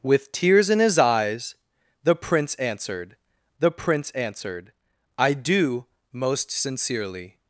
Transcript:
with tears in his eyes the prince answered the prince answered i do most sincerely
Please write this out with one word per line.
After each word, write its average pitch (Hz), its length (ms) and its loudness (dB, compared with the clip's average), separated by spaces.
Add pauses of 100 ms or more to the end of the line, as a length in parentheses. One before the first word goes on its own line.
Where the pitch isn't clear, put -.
with 135 280 2
tears 190 380 4
in 214 100 2
his 220 180 4
eyes 117 580 2 (480)
the 160 120 4
prince 151 400 -2
answered 98 640 -6 (420)
the 165 120 4
prince 156 400 -2
answered 98 640 -8 (420)
i 135 160 4
do 143 540 0 (260)
most 131 380 -4
sincerely 101 880 -6 (120)